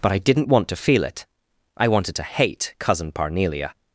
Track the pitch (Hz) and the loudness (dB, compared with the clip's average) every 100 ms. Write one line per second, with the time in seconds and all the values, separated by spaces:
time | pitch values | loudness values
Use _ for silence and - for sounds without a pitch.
0 | 98 98 135 135 131 127 90 87 - 123 | 0 0 2 2 4 2 2 -4 2 2
1 | 65 - - _ _ _ _ - 117 107 | 0 -8 -20 _ _ _ _ -2 2 2
2 | 92 80 - - 117 - - - - 95 | 0 -8 -8 -2 -2 -2 -12 -6 -2 -2
3 | 80 - 76 85 92 73 71 - _ | -2 -4 -2 0 0 -2 -8 -10 _